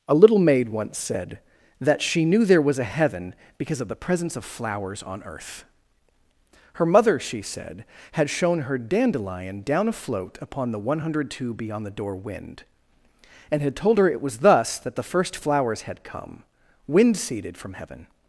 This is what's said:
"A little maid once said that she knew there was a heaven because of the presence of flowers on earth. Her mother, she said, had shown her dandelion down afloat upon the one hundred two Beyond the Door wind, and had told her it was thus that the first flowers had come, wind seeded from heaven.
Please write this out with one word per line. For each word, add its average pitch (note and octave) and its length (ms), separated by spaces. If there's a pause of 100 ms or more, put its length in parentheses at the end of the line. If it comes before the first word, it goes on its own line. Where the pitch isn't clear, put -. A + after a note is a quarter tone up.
"A C#3+ 80
little G#3 240
maid C3+ 300
once G#2+ 280
said - 420 (400)
that C#3 220
she E3 240
knew G#3 200
there F3+ 160
was C#3 180
a B2+ 40
heaven G2 520 (220)
because C#3+ 240
of A2+ 60
the G#2 80
presence E3+ 400
of B2+ 100
flowers G#2 580
on F#2+ 200
earth. - 420 (1080)
Her E3+ 120
mother, G3 340
she A2+ 220
said, F#2 440 (280)
had D3 160
shown F3 320
her C3 160
dandelion G#2+ 840
down D#3 260
afloat A2 540
upon C3 300
the G#2+ 80
one C3+ 200
hundred D3+ 340
two A#2+ 220
Beyond G#2+ 320
the G2+ 60
Door G2+ 260
wind, F#2 460 (880)
and D3+ 100
had C#3+ 140
told G#3+ 220
her F#3+ 120
it C#3 120
was B2 160
thus C#3 420
that - 160
the B2 80
first - 320
flowers C#3 460
had - 220
come, - 400 (440)
wind G#3 300
seeded F#2 400
from F#2+ 160
heaven. D#2+ 340 (220)